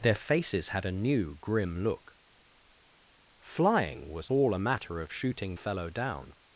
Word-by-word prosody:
Their 115 -2 +6
faces 150 +10 +2
had 95 0 -2
a 95 - -1
new, 100 - 0
grim 100 -5 -1
look. 115 - -3 1.2
Flying - - +2
was 80 +8 -6
all 135 -4 +5
a - - -1
matter 85 -3 -1
of 80 - -8
shooting 100 -8 -3
fellow 90 -2 -4
down. - - -5
100 Hz, 145 wpm, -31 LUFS, 90-115 Hz, 1.2 s, Their